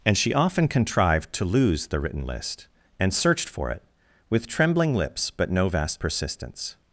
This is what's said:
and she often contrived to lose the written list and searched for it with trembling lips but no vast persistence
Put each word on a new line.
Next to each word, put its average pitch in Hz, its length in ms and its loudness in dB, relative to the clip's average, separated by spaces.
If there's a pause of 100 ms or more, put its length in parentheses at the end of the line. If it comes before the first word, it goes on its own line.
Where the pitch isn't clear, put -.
and 104 120 4
she 117 160 0
often 160 340 2
contrived 95 640 2
to - 120 -4
lose 98 420 2
the 78 120 -2
written 73 260 -4
list - 420 -10 (320)
and 95 140 2
searched - 360 0
for 65 200 -6
it 60 140 -8 (460)
with 113 180 0
trembling 160 480 2
lips - 400 -4
but - 160 -2
no 92 180 2
vast 78 320 -2
persistence - 800 -8 (160)